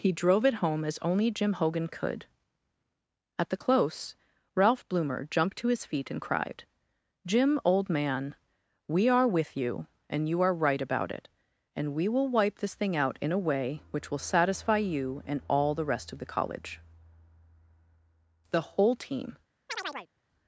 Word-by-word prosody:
"He 195 - +4
drove 185 +6 +4
it 225 -8 +3
home 155 -1 +1
as 155 0 -3
only 195 +7 +3
Jim 210 -2 0
Hogan 165 -2 0
could. - - -5 1.1
At - - -1
the - - -3
close 260 0 +1 0.4
Ralph 220 +6 +4
Bloomer 145 -7 -2
jumped 160 +4 0
to 240 - -3
his 245 -1 +1
feet 140 -3 -4
and - - -6
cried: - - -3 0.6
"'Jim, 265 +9 +4
old 195 +2 +3
man, 145 -3 -1 0.5
we 185 +10 +3
are 250 0 +6
with 160 - 0
you, 120 -11 -3 0.2
and 150 +1 -1
you 170 +2 +1
are 185 0 +4
right 145 -4 +2
about 135 - -2
it, - - -10 0.5
and 145 -1 -3
we 160 +6 0
will 265 +5 +1
wipe 215 -4 +2
this 205 -1 -4
thing 200 -4 -1
out 135 -3 0
in 150 +4 -1
a 195 0 0
way 140 -1 -1
which 150 - -5
will 145 -1 -4
satisfy 195 +5 +3
you 145 -10 -2
and 145 -1 -3
all 145 +1 +3
the 160 - -2
rest 120 - -3
of - - -11
the - - -10
college.' 85 -1 -4 1.7
"The 170 +3 -2
whole 220 +5 +6
team 260 -1 -8
170 Hz, 165 wpm, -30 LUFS, 145-210 Hz, 1.7 s, are